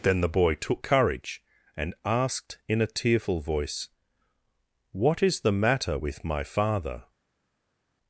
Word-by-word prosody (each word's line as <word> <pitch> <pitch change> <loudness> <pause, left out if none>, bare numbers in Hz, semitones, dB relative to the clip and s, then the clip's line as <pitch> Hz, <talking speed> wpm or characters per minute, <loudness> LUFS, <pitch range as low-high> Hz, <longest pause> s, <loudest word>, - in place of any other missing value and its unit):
Then 95 -2 +3
the 85 - +2
boy 80 -2 +3
took - - -4
courage, - - +1 0.3
and - - -5
asked 125 +4 0
in 110 +1 +2
a 110 - -1
tearful 110 -7 +1
voice, 75 -1 -3 1.0
"What 145 - +1
is 190 -4 +4
the 100 -3 +2
matter 120 +5 +2
with 75 +2 -6
my 75 -3 -2
father?" 85 - -2
100 Hz, 135 wpm, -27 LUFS, 80-115 Hz, 1.0 s, is